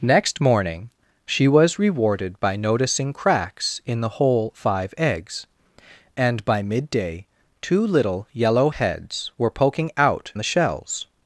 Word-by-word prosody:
Next 130 +4 +3
morning 105 - +1 0.4
she 135 - +2
was 155 +6 +5
rewarded 105 - 0
by 100 -1 0
noticing 125 +6 0
cracks - - -1
in 115 -1 -4
the 115 - -2
whole 120 -3 +1
five 95 -1 -3
eggs, 150 - -3 0.7
and 120 -4 0
by 110 -3 +1
midday 100 - -4 0.4
two 190 +5 +1
little 105 - 0
yellow 120 +4 +3
heads 150 - -4
were 115 - +1
poking 140 +6 0
out 145 -1 +2
the 105 - -6
shells. - - -1
120 Hz, 135 wpm, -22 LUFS, 105-140 Hz, 0.7 s, was